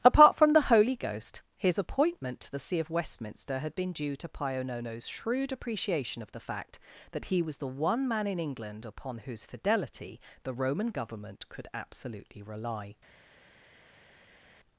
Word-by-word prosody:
Apart 300 +5 +11
from 305 -1 +7
the 315 - +9
Holy 235 -1 +6
Ghost, 245 - -2
his 180 -3 +2
appointment 265 - 0
to - - +5
the 140 - -4
See 165 +5 +2
of 160 0 -3
Westminster 135 -5 -1
had 155 +2 -6
been 185 0 -2
due 150 -4 -3
to 170 - -7
Pio 135 -4 -4
Nono's 120 -2 -6
shrewd 265 +4 -2
appreciation 190 - -2
of 105 - -17
the - - -11
fact - - -8 0.3
that - - -6
he 180 -2 +1
was 155 -3 -5
the 140 - -5
one 160 - 0
man 220 -3 0
in 195 -3 -2
England 110 -9 -6
upon 115 +2 -9
whose 120 -2 -5
fidelity - - -2 0.2
the 130 - -6
Roman 135 - -1
Government 115 - -7
could - - -12
absolutely 105 -3 -3
rely. 105 0 -8
145 Hz, 160 wpm, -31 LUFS, -, 0.3 s, Apart